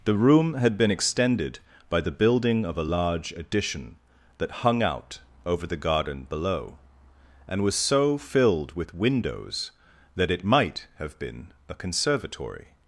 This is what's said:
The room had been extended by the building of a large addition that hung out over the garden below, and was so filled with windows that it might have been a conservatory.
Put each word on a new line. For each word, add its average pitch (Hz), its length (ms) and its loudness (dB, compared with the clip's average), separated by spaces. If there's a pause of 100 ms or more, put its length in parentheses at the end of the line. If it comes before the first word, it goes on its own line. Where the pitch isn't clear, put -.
The 104 140 2
room 151 380 6
had 117 240 2
been 110 100 4
extended 101 680 0 (280)
by 85 140 0
the 80 160 -6
building 117 480 4
of 82 100 -6
a 78 160 -2
large 85 440 -2
addition 80 640 -4 (400)
that - 260 -6
hung 120 180 4
out 78 380 -4 (260)
over 87 220 -2
the 78 160 -6
garden 73 460 -2
below, 76 500 -4 (720)
and 98 140 -2
was 101 120 2
so 143 420 2
filled 104 600 2
with 85 180 -6
windows 82 760 -2 (440)
that 90 160 2
it 87 140 -2
might 110 420 2 (120)
have 78 200 -10
been 60 320 -10 (160)
a - 80 -10
conservatory. 85 920 -4 (180)